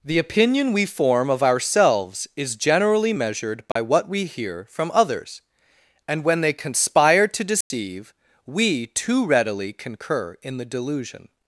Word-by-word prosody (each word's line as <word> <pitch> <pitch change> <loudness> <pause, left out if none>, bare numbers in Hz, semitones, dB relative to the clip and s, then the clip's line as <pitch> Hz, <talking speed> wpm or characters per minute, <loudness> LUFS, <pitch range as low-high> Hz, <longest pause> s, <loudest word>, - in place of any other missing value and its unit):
The 155 +3 -2
opinion 240 +9 +2
we 200 -1 +2
form 125 -5 +1
of 135 0 0
ourselves 125 - +2
is 140 -5 -4
generally 210 - +2
measured 110 - -5
by 115 - -3
what 115 - +1
we 195 +1 -3
hear 105 - -9
from 165 +1 -5
others; 230 0 0 0.7
and 150 +1 -3
when 165 +1 +2
they 155 -2 +2
conspire 155 - +4
to 225 - -4
deceive, 115 - -4 0.3
we 200 - 0
too 240 - -1
readily 105 - 0
concur 105 -7 -7
in 130 0 -10
the 120 - -8
delusion. 130 +1 -7
140 Hz, 145 wpm, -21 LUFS, -, 0.7 s, conspire